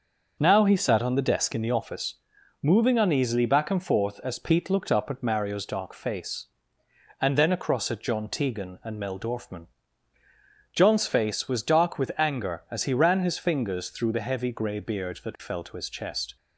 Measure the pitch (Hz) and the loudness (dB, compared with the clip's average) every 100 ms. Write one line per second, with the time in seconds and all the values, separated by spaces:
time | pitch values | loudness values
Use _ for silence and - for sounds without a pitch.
0 | _ _ _ _ 156 208 202 196 - 110 | _ _ _ _ 4 6 6 4 4 2
1 | 120 131 127 104 - 113 113 120 - - | 2 0 0 0 -2 -2 0 -2 -4 -10
2 | - - _ _ _ _ 143 202 233 240 | -10 -12 _ _ _ _ 4 4 4 4
3 | 196 139 123 120 117 139 151 190 - 113 | 4 2 2 2 4 4 2 -4 2 2
4 | 101 - 131 - - 165 - 190 - 110 | 0 -4 -8 -8 0 0 2 -4 2 0
5 | - - 117 110 104 101 - 98 92 - | 0 -4 -2 -2 -2 -6 -6 -6 -8 -8
6 | 127 101 - - - _ _ _ _ _ | -6 -6 -8 -12 -12 _ _ _ _ _
7 | _ _ 139 135 160 180 - 127 - 113 | _ _ 0 2 2 2 0 -2 -2 -4
8 | - 110 107 - 139 107 92 90 113 107 | -2 -2 -2 -2 -2 -2 -8 -10 -10 -6
9 | 101 95 113 120 - 87 - _ _ _ | -6 -4 -4 -6 -8 -14 -14 _ _ _
10 | _ _ _ _ _ _ _ - 190 220 | _ _ _ _ _ _ _ 4 6 6
11 | - 127 107 - - 123 - 160 170 - | 2 2 0 -2 -4 -4 2 2 2 -2
12 | 131 - 156 135 98 87 _ 110 - 127 | -4 0 -2 -2 -4 -6 _ -6 -2 2
13 | 165 190 180 - - 151 104 92 - - | 4 4 0 -2 -2 0 -2 -4 -6 -4
14 | 113 110 110 131 127 117 110 104 95 104 | -2 -2 -2 -2 -4 -2 -4 -4 -4 -4
15 | 92 87 113 - - 90 82 90 - - | -4 -6 -10 -12 -8 -8 -6 -10 -10 -8
16 | 107 - - - _ | -8 -8 -10 -14 _